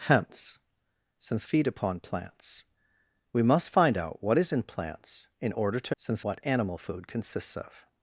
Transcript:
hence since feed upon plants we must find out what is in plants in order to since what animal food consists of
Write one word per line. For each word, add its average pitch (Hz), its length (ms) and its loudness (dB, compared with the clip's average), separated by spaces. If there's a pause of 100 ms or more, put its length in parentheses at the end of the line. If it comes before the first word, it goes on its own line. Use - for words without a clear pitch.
hence - 520 2 (600)
since - 280 -4
feed 156 260 0
upon 95 320 -4
plants - 640 -8 (720)
we 120 80 4
must 120 260 6
find 151 300 4
out 82 260 -8
what 113 140 4
is 175 120 2
in 127 120 0
plants - 680 -8 (140)
in 117 100 -2
order 107 300 -2
to - 160 -6
since - 280 -4
what 101 240 -4
animal 110 340 0
food 90 300 -10
consists - 480 0
of - 280 -12 (180)